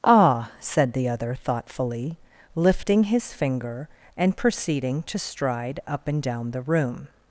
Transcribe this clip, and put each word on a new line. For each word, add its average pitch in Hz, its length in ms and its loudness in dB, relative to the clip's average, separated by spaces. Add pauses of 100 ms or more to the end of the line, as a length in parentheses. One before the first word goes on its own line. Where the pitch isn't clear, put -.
"Ah!" 147 460 6 (100)
said 131 340 0
the 127 140 0
other 120 280 -2
thoughtfully, 123 800 -4 (380)
lifting 185 500 4
his 233 280 -2
finger 127 540 -4 (300)
and 185 180 2
proceeding 147 680 -2
to - 160 -6
stride 123 640 -4
up - 220 -6
and 147 160 -2
down 120 280 -4
the 127 100 -6
room. 139 460 -2 (220)